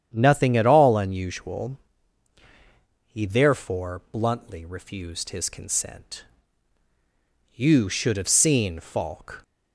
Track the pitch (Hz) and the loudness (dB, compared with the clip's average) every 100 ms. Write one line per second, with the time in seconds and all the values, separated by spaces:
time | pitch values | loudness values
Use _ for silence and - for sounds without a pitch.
0 | _ 113 131 147 135 117 110 151 139 107 | _ 2 4 4 2 2 6 6 6 4
1 | 98 95 92 - - 95 113 135 _ _ | 0 -4 -6 -8 -10 -8 -8 -12 _ _
2 | _ _ _ _ - _ _ _ _ _ | _ _ _ _ -20 _ _ _ _ _
3 | _ 110 101 113 147 131 - 92 90 87 | _ -8 -2 4 4 2 -4 -6 -6 -12
4 | _ 113 117 120 - 87 85 90 - 98 | _ -2 -2 -2 -8 -14 -12 -14 -12 -12
5 | 87 82 - 90 - - - - - - | -10 -10 -10 -8 -8 -10 -6 -6 -6 -16
6 | - - - _ _ _ _ _ _ _ | -20 -20 -20 _ _ _ _ _ _ _
7 | _ _ _ _ _ - 135 147 95 - | _ _ _ _ _ -2 4 4 4 -2
8 | 123 98 90 - 160 135 101 80 - 110 | -2 -2 0 2 4 2 0 -6 -8 -6
9 | 80 - - - _ _ _ | -6 -10 -18 -20 _ _ _